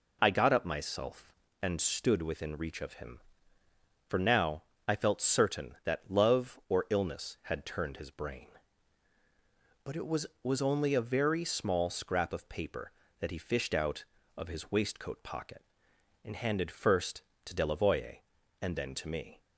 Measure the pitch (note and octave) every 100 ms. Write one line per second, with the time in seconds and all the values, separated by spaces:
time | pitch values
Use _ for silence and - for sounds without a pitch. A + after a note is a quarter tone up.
0 | _ _ G#2+ F#2+ B2+ C3 F2+ D2+ - -
1 | C2 - - _ _ _ F#2+ E2+ - -
2 | B2+ G2+ D#2+ D#2 D#2 D2+ D#2+ - - -
3 | - A#1+ - _ _ _ _ _ _ _
4 | _ F#2 F#2+ A#2+ D#2+ D2+ _ _ - G#2
5 | G#2+ G2+ - - G#2+ - B1+ B1+ - D#2+
6 | - G2 A2 B2+ B2 - _ F#2 - G2+
7 | F#2+ C#2 - - - D#2 - - D2+ C#2
8 | C#2+ - D2+ C2+ - - _ _ _ _
9 | _ _ _ _ _ _ _ _ - D3+
10 | D3+ D#3+ D3+ _ B2+ C3 C3+ D3 D3 C3+
11 | A#2 B2+ D3 E3 E3+ - G#2+ F2 F2 -
12 | - F2+ E2 E2 - - D#2 A#1+ - _
13 | _ _ G2 E2+ - A#2+ - D#2+ D2+ D2
14 | - _ _ - E2 D#2+ - G2+ G#2 -
15 | - - - A#1 - - _ _ _ _
16 | _ _ - G2+ A#2 G2+ E2+ - A2+ F#2
17 | - - _ _ - F2 D#2 D#2 G#2 D2+
18 | A1+ - _ _ _ _ F2+ D2+ C2+ C2+
19 | D#2+ D#2+ A#1 - _